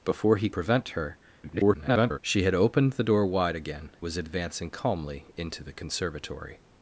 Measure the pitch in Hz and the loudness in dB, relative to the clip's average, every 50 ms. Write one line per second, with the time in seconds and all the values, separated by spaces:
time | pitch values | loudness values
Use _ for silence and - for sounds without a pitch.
0 | _ - - - - 107 110 98 110 101 - 92 85 90 117 131 - - - - | _ -2 -2 2 4 4 4 4 2 -2 -2 -2 0 2 0 0 0 -4 -6 -6
1 | 78 76 - _ _ - - _ - - - - 98 101 104 76 - - 127 110 | -6 -6 -10 _ _ -20 -20 _ -16 -8 0 4 4 4 4 4 2 2 4 4
2 | 117 123 - 69 - - - 104 90 95 92 90 98 117 - 139 135 135 131 - | 4 2 0 -4 -4 0 2 2 4 4 4 4 4 4 4 4 2 4 2 0
3 | 117 110 107 104 104 92 92 95 90 87 82 82 73 78 76 76 78 73 - - | 2 2 4 4 4 2 2 2 2 0 -2 -4 -6 -8 -8 -10 -12 -14 -12 -8
4 | 85 85 82 90 82 78 - 92 87 82 - - 85 82 - - - 127 101 85 | -8 -6 -4 -6 -6 -4 -4 -4 -4 -4 -6 -8 -8 -10 -8 -4 -2 -2 -2 -2
5 | 76 73 71 71 - - - - 85 82 - - 67 71 71 - 80 76 - - | -4 -6 -8 -10 -12 -14 -10 -8 -8 -6 -8 -10 -12 -14 -12 -10 -8 -8 -4 -4
6 | 92 85 76 73 - - 73 - - 73 - - - _ - _ | -4 -4 -4 -8 -10 -10 -10 -10 -12 -14 -16 -20 -20 _ -20 _